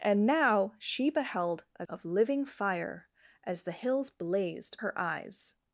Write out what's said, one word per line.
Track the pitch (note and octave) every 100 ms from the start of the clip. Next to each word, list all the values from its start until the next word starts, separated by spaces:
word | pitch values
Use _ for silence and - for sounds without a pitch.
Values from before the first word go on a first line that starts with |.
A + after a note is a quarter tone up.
And | G#3 G3+
now | G#3+ D#4 C4+ G#3 G3 -
she | - - C#4
beheld | - - F#3 F3 E3+ _ -
a | F3+
of | E3
living | E3+ F#3 A3+ C#4
fire | C#4 - G3+ F3 F3+ - - _ - _
as | - F3
the | -
hills | F3 B3 C4 C4
blazed | _ E3+ G3 F3+ D#3+ - -
her | G#3+ -
eyes. | E3+ D3+ - - - - _